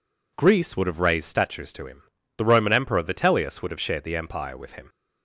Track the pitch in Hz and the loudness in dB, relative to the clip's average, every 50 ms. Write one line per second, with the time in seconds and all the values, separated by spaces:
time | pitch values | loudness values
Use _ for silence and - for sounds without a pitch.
0 | _ _ _ _ _ _ _ - 139 180 220 185 165 - - 95 92 90 80 80 | _ _ _ _ _ _ _ 2 4 6 6 4 2 -2 -2 -2 -2 -2 0 2
1 | 90 87 85 82 80 - - 113 98 - - - 71 - - - 71 65 64 - | 2 2 2 2 0 -2 0 0 0 0 -4 -12 -12 -12 -10 -12 -14 -14 -14 -20
2 | _ _ _ _ _ _ _ - 107 110 117 113 107 104 110 123 135 - 117 90 | _ _ _ _ _ _ _ -2 4 4 4 6 6 4 2 2 2 0 -2 -2
3 | 82 80 90 - - 185 175 104 78 69 - - - 82 82 - - - 87 73 | 0 -2 -4 0 2 2 2 2 0 -4 -6 -6 -8 -8 -6 -6 -4 -4 -4 -4
4 | 71 82 82 82 82 - - 80 71 67 65 65 67 67 - 71 69 - _ _ | -4 -6 -6 -6 -6 -8 -8 -8 -8 -8 -10 -12 -16 -16 -16 -20 -20 -20 _ _
5 | _ _ _ _ | _ _ _ _